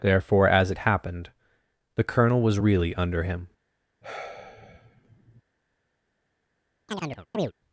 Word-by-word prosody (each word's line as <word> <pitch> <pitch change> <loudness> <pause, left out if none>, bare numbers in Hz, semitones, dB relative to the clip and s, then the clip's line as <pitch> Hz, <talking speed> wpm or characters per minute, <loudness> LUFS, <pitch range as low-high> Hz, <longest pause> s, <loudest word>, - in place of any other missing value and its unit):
Therefore, 95 0 +4
as 95 -1 +4
it - - -7
happened, 90 -5 -2 0.7
the - - +1
Colonel 120 0 +2
was 110 -3 +2
really 95 -4 +1
under 90 -2 -2
him. 90 -1 -7
95 Hz, 80 wpm, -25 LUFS, 90-105 Hz, 0.7 s, Therefore